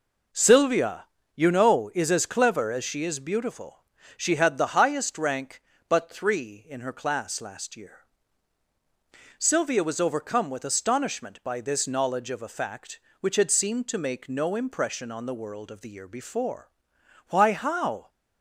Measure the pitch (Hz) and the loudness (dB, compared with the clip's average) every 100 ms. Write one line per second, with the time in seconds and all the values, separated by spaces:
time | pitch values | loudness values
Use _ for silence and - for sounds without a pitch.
0 | _ _ _ - - 254 277 226 113 82 | _ _ _ 0 8 8 8 2 0 -4
1 | - _ _ - 165 175 226 156 104 185 | -16 _ _ 0 2 6 6 6 0 -2
2 | 156 175 - 233 247 165 110 123 - 147 | 2 2 0 2 2 2 -2 -4 -6 -6
3 | 165 143 135 214 233 - 90 _ _ _ | -6 -6 -4 -4 -4 -10 -18 _ _ _
4 | - - - 151 165 139 135 170 254 294 | -20 -8 -2 2 2 2 0 4 4 2
5 | - - 156 135 135 - _ _ _ 165 | -6 -2 -2 -2 -8 -18 _ _ _ 2
6 | 165 - 196 196 113 104 160 131 127 123 | 2 -2 0 0 -4 -14 -14 -10 -10 -6
7 | 147 143 107 - 110 95 - 117 95 - | -2 -2 -4 -10 -10 -12 -14 -14 -18 -20
8 | _ _ _ _ _ _ _ _ _ _ | _ _ _ _ _ _ _ _ _ _
9 | _ - - _ - 320 294 240 160 147 | _ -20 -20 _ 2 2 2 2 0 2
10 | 170 147 - 240 170 131 139 - - 269 | 0 0 0 0 0 -6 -2 -2 2 0
11 | 269 - 110 95 127 123 120 139 - 131 | 0 -6 -12 -10 -6 -6 -2 -2 -2 0
12 | 135 127 120 120 113 - 117 110 - - | 0 -2 -6 -8 -8 -6 -8 -8 -16 -20
13 | _ _ 190 208 185 - 202 240 240 208 | _ _ -2 2 2 2 0 -4 -4 -4
14 | 139 127 - 131 156 214 254 - 120 - | -4 -6 -6 -2 -2 -2 -4 -2 -4 -4
15 | 120 113 120 120 107 104 104 107 113 98 | -10 -8 -8 -8 -8 -10 -12 -14 -14 -14
16 | 95 117 - 226 247 - - _ _ _ | -14 -14 -6 -4 -4 -6 -16 _ _ _
17 | _ - _ 175 214 196 262 349 277 104 | _ -20 _ 4 4 2 -4 -2 -2 -4
18 | - _ _ _ | -12 _ _ _